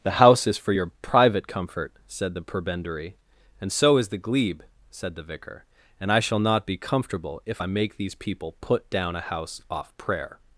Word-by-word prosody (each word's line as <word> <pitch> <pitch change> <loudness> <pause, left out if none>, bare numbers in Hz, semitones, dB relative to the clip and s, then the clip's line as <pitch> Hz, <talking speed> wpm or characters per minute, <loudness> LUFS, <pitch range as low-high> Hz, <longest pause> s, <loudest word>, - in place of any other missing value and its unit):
"The 95 - 0
house 125 +2 +9
is 105 0 +2
for 100 - -1
your 90 -3 0
private 120 -6 +5
comfort," 90 -4 -6 0.2
said 95 -2 -5
the 90 - -8
prebendary. 85 -1 -6 0.4
"And 95 0 -5
so 145 -1 +7
is 120 -6 +1
the 105 - -5
glebe," 110 0 -1 0.3
said 90 -3 -8
the 85 - -11
Vicar; 75 -1 -13 0.3
"and 95 +2 -2
I 110 - +7
shall 115 -1 +1
not 110 +1 +2
be 95 -1 -3
comfortable 115 -5 -4
if - - -5
I 90 - -3
make 105 +3 -2
these 100 -2 -6
people 85 -5 -8
put 120 - -1
down 90 -3 -2
a 85 - -4
house 80 -1 -7
off - - -8
prayer." - - -5
95 Hz, 200 wpm, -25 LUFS, 90-110 Hz, 0.4 s, house